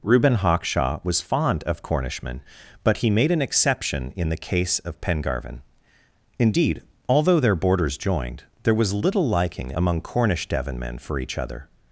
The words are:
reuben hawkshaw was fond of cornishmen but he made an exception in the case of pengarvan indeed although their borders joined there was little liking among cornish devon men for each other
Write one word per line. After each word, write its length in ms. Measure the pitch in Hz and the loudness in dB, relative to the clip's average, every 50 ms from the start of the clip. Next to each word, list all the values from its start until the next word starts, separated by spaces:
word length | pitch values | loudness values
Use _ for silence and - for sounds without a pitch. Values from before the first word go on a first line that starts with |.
| - | 4
reuben 320 | 92 117 127 120 139 127 | 6 4 6 6 4 4
hawkshaw 640 | 101 92 90 82 - - - - 85 67 65 73 - - | 4 4 2 2 2 0 -2 0 0 0 0 -2 -2 -2
was 180 | 90 85 - | -2 -2 -2
fond 420 | - - 131 143 160 139 95 78 - | -2 -2 -2 0 0 0 0 0 -2
of 180 | - 82 - | -4 -6 -6
cornishmen 600 | - - 78 71 64 64 - - - 64 62 64 - - - - - - - - _ | -2 -2 -2 -2 -2 -4 -6 -6 -8 -8 -8 -8 -12 -16 -20 -20 -20 -20 -20 -2 _
but 140 | 113 107 | 0 0
he 120 | - - 113 | 2 2 2
made 220 | 101 107 127 160 | 4 4 2 2
an 100 | 175 160 | 2 0
exception 720 | 139 - - - - 139 131 - - - - 69 64 65 - | 0 -2 0 0 0 0 0 -2 -4 -6 -4 -4 -6 -6 -4
in 140 | 92 85 80 | -2 -2 -2
the 80 | 82 | -2
case 420 | 78 - - 98 87 90 - - - | -4 -4 -2 0 0 0 0 -4 -4
of 200 | - 85 - _ | -6 -8 -10 _
pengarvan 600 | - 87 85 78 69 71 64 60 58 58 58 58 - _ _ _ _ _ _ _ _ _ _ _ _ _ _ - | -4 -2 -2 -2 -2 -2 -4 -4 -6 -8 -12 -12 -16 _ _ _ _ _ _ _ _ _ _ _ _ _ _ 2
indeed 400 | - 113 101 170 165 95 80 - - _ _ _ _ | 2 2 4 4 2 2 0 -4 -8 _ _ _ _
although 320 | - 127 147 151 180 180 160 | 2 2 4 4 4 4 4
their 160 | 123 110 98 | 4 2 2
borders 420 | 82 95 92 92 87 82 71 67 | 4 4 2 2 2 2 -2 -2
joined 460 | - - 98 92 76 64 62 62 69 - _ _ _ _ | -4 -2 -2 -2 0 -2 -4 -8 -12 -16 _ _ _ _
there 100 | 117 110 | 2 2
was 200 | 107 113 95 101 | 2 2 0 0
little 340 | 104 117 180 196 208 165 | 0 -2 0 0 0 0
liking 460 | 123 104 87 90 85 - - 65 64 67 | 0 0 0 0 -2 -4 -6 -8 -4 -2
among 260 | 78 90 90 85 82 | 0 0 2 0 -2
cornish 480 | - - - - 120 107 90 78 - | -4 -4 -2 0 2 2 0 -2 -2
devon 300 | - - 69 65 71 64 | -4 -4 -4 -2 -4 -6
men 220 | 62 62 58 60 60 | -6 -6 -8 -8 -10
for 200 | - - 76 67 | -8 -6 -4 -4
each 180 | 65 - - | -4 -4 -6
other 300 | 73 64 57 58 58 64 _ _ _ _ _ | -6 -6 -6 -8 -12 -14 _ _ _ _ _